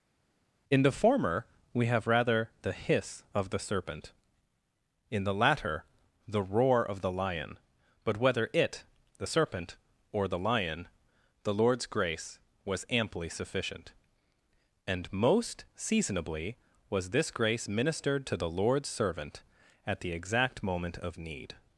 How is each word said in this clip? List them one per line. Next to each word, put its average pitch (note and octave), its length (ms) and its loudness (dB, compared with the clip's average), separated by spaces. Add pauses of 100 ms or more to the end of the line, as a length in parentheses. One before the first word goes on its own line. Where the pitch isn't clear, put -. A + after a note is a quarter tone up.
(680)
In C3+ 140 6
the C#3 80 8
former, A#2+ 560 4 (260)
we A#2+ 140 4
have A#2 220 2
rather A#2 420 4 (120)
the G2+ 100 -2
hiss - 500 -2 (120)
of F#2+ 160 0
the G2 80 -2
serpent; E2+ 540 -6 (1000)
in G2+ 100 -2
the G2 120 0
latter, G#2 500 2 (420)
the G2+ 160 0
roar A#2 420 4
of G2 180 -6
the F#2+ 80 0
lion; F2+ 500 -4 (420)
but G#2+ 140 0
whether B2 360 2
it D#3 300 0 (360)
the G2 100 -4
serpent G#2+ 500 -2 (340)
or G2+ 160 0
the F2+ 120 -2
lion, F2+ 500 -2 (560)
the G#2 100 0
Lord's A#2+ 320 2
grace F2 540 -4 (240)
was F#2+ 240 -4
amply G2+ 400 -2
sufficient; - 640 -8 (960)
and F#2 240 -4
most C#3 540 2 (100)
seasonably F2 800 -2 (320)
was F#2 220 -2
this C3+ 200 0
grace A2+ 380 -2
ministered C#3 600 0
to G2 100 -2
the E2+ 120 -2
Lord's A#2 380 0
servant F2 540 -4 (440)
at G2 140 -2
the F2 120 -4
exact G#2 500 -2
moment F2 340 -4
of - 220 -8
need. D#2+ 380 -12 (220)